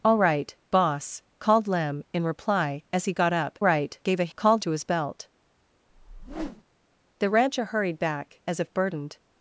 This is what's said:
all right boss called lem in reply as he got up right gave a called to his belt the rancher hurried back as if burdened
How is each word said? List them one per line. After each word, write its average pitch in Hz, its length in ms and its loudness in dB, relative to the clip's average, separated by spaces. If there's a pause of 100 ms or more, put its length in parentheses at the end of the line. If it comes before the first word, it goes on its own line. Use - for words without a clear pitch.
all 220 140 4
right 160 400 2 (140)
boss 160 500 0 (160)
called 220 300 2
lem 151 440 -2
in 170 120 0
reply 160 680 -2
as 185 140 -2
he 190 80 0
got 175 200 2
up 160 280 -4
right 160 440 2
gave 185 140 0
a 175 160 -2
called 214 300 2
to 180 120 -4
his 156 120 -2
belt - 460 -4 (1900)
the 202 120 0
rancher 240 360 2
hurried 190 320 -2
back 151 500 -6
as 180 140 -4
if 165 120 -4
burdened 170 460 -4 (220)